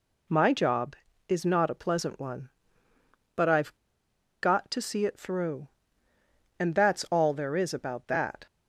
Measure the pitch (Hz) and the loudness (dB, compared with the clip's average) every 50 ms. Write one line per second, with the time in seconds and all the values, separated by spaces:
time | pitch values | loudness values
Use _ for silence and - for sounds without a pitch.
0 | _ _ _ _ _ _ 160 156 165 226 285 - 175 135 123 120 123 139 - _ | _ _ _ _ _ _ 2 4 4 4 4 2 2 0 2 0 -2 -6 -10 _
1 | _ _ _ _ _ - 190 170 - 175 185 170 165 143 127 _ - 185 170 170 | _ _ _ _ _ -4 -4 -2 0 0 2 2 2 0 -2 _ -4 -2 -2 -2
2 | - 147 - - 139 131 123 131 131 127 _ _ _ _ _ _ _ _ _ _ | -2 -6 -8 -8 -10 -10 -10 -10 -12 -16 _ _ _ _ _ _ _ _ _ _
3 | _ _ _ _ _ _ _ - 170 160 160 151 147 - _ _ _ _ _ _ | _ _ _ _ _ _ _ 0 2 4 4 2 2 -2 _ _ _ _ _ _
4 | _ _ _ _ _ _ _ _ - 185 180 - - _ - 247 240 - - 208 | _ _ _ _ _ _ _ _ 0 2 2 2 0 _ -8 -6 -6 -4 -2 -2
5 | 208 202 - - - - 185 180 175 165 147 131 147 - _ _ _ _ _ _ | -2 -2 -4 -6 -10 -6 -4 -2 -2 -4 -4 -8 -10 -16 _ _ _ _ _ _
6 | _ _ _ _ _ _ _ _ _ _ _ _ 175 175 156 196 202 208 180 - | _ _ _ _ _ _ _ _ _ _ _ _ -2 0 2 4 4 4 2 0
7 | - - 175 170 160 151 143 143 147 139 147 180 185 156 - 127 - 135 123 120 | -4 0 2 4 4 2 2 0 -4 -2 -2 -2 -2 -2 -4 -6 -6 -6 -8 -8
8 | _ - 131 139 135 - - - - _ _ _ _ | _ -2 -2 -2 -2 -2 -6 -14 -20 _ _ _ _